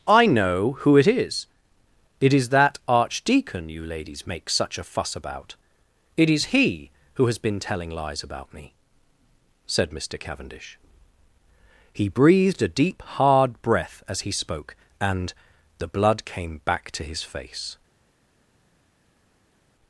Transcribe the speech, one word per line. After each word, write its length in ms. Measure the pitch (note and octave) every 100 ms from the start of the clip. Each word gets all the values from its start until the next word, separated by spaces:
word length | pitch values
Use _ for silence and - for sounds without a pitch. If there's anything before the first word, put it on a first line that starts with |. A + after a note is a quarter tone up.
| -
I 180 | A3
know 520 | A#3 A#2+ F#2+ F2+ A2 C#3
who 160 | D3 C#3+
it 100 | D3
is. 400 | A#3+ F2+ - - _ _ _ _ _ _ _
It 140 | C3+
is 160 | C#3 A#2+
that 280 | C3+ C#3+ - -
Archdeacon 800 | A#2+ A#2 - - C4+ - F#2 D#2+
you 140 | D#2+
ladies 420 | E2 D#2+ D#2 C#2+
make 240 | - E2+ -
such 280 | - G2+ -
a 60 |
fuss 320 | E2 - -
about. 400 | - D#2 - - - _ _ _ _ _ -
It 120 | D#3+
is 160 | D3+
he 460 | - C4 A#3+ E2 C#2+ _ _
who 140 | - A#2+
has 100 | A2+
been 220 | A2 G2+
telling 320 | - F#2 E2+
lies 320 | E2 D2+ D2
about 280 | C#2 C#2 C#2
me," 200 | - C#2+ _ _ _ _ _ _ _ _ _ -
said 260 | - E2
Mister 240 | D#2+ - E2+
Cavendish. 600 | - C#2+ C2+ - - - _ _ _ _ _ _ _ _ _ _ _
He 160 | - G2+
breathed 540 | A#2+ D3 F#3+ F#3+ F3
a 40 | G2
deep 360 | C3 E3+ -
hard 600 | - - C#3 C3+ C3 A2+
breath 420 | A#2 G2+ D#2 - -
as 140 | G2
he 100 | G#2
spoke, 460 | - - D#2+ - - _ _
and, 320 | G2+ F#2+ F2+ - _ _ _ _
the 80 | F2
blood 380 | G2+ G#2 A2
came 360 | - - E2+ D#2
back 260 | - F2+ -
to 100 | -
his 200 | D#2 D#2
face. 540 | - C#2+ C2 - - - _ _ _ _ _ _ _ _ _ _ _ _ _ _ _ _ _ _ _ _